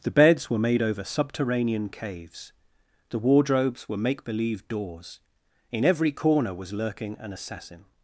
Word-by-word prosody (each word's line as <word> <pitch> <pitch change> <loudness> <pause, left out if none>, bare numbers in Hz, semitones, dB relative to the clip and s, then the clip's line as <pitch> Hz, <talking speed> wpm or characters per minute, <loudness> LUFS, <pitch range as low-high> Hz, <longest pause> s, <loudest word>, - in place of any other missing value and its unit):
The - - -2
beds 155 +2 +7
were 115 - 0
made 120 +2 +2
over 110 -3 -1
subterranean 125 -5 -1
caves, 95 -5 -11 0.6
the 115 - -3
wardrobes 135 0 +3
were 105 - -5
make 125 +6 -2
believe 110 -2 -4
doors, 90 -6 -8 0.5
in 120 +2 -1
every 160 -3 +4
corner 145 - +1
was 95 +2 -11
lurking 110 0 -5
an 105 -3 -10
assassin. 95 - -12
115 Hz, 150 wpm, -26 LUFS, 105-135 Hz, 0.6 s, beds